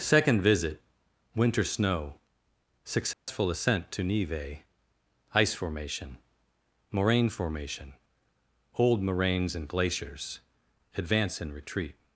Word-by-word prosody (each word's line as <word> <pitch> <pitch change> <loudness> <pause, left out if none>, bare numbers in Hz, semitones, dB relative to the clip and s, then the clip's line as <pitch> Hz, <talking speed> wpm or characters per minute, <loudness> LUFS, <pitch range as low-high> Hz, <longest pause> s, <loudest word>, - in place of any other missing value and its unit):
Second 150 -8 +6
Visit, 85 -7 +3 0.5
Winter 115 -1 +3
Snow, 85 -10 -1 0.7
Successful 95 -4 -2
Ascent 90 -1 0
to 100 - -3
Neve, 80 -7 -3 0.7
Ice - - +6
Formation, 75 -6 -6 0.7
Moraine 115 +4 +4
Formation, 75 -7 -6 0.9
Old 120 -4 +5
Moraines 90 -1 +1
and 80 -4 -6
Glaciers, 90 +2 -2 0.6
Advance 100 -1 +1
and 75 -4 -7
Retreat. 75 - -6
90 Hz, 95 wpm, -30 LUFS, 80-105 Hz, 0.9 s, Second